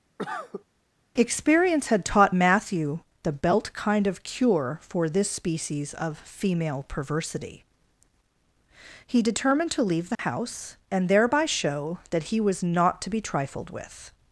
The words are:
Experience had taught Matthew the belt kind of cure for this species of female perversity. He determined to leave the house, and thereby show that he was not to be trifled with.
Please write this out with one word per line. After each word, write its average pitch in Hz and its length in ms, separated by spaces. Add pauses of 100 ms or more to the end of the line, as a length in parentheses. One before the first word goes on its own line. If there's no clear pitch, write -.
(1200)
Experience 311 680
had 202 180
taught 202 300
Matthew 180 680 (240)
the 165 100
belt 175 400
kind 208 360
of 180 160
cure 156 580
for 165 260
this 196 220
species 156 640
of 160 300
female 165 640
perversity. 151 800 (1400)
He 240 160
determined 269 520
to 285 100
leave 175 260
the - 160
house, - 520 (140)
and 185 180
thereby 240 360
show 151 540 (100)
that 165 160
he 220 160
was 196 220
not 175 400
to 190 80
be 220 100
trifled - 480
with. - 420 (220)